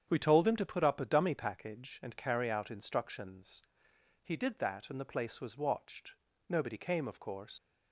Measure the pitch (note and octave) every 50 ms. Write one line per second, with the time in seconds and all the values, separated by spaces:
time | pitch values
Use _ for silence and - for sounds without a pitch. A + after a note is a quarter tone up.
0 | _ _ E3+ D3+ - D#3 D3+ D#3+ E3+ A3 A3+ - G3 - - F#3 D#3+ D3 C#3 -
1 | C3+ A2+ - D3+ F3 F#3 C#3 - - G#2+ F#2 - - A2 G#2+ A#2 B2+ - - -
2 | - A#2 A2 - - C3+ A#2+ A#2+ B2 A#2 A2 G#2+ G#2 - A#2 G2+ - - - B2
3 | A2+ - - - G#2 F#2+ F#2+ F#2 F#2+ - - - _ _ _ _ _ _ _ _
4 | _ _ _ _ _ - E3 C#3 B3 C4 A3 - B2+ G2+ F#2+ G2 - - C3+ C3
5 | C3+ - - C#3 A#2+ A2+ - - B2+ A2+ - C3+ D3 C#3+ - - _ - - -
6 | _ - - _ _ _ _ _ _ _ F3+ E3 C#3 C3 A#2+ - - - F3+ E3+
7 | C#3+ A#2 - - - A2+ G2 G2 G2+ - - - _ _ _ _ _ _